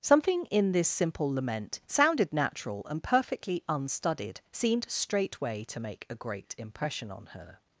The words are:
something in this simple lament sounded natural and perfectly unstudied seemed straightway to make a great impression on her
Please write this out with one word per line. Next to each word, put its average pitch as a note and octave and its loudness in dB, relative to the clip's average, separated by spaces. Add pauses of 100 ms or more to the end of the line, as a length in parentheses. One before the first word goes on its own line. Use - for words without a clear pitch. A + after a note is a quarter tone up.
something F4 6
in G3+ 4
this F3 4
simple D#3+ 0
lament A#2+ -2
sounded C#4+ 2
natural B2 -2
and D#3 -4
perfectly B3 0
unstudied C#3 -4 (100)
seemed A#3 0
straightway B2+ -2
to - -10
make A2 -8
a A#2+ -8
great G#2 -8
impression A2+ -6
on F#2+ -12
her E2 -16 (180)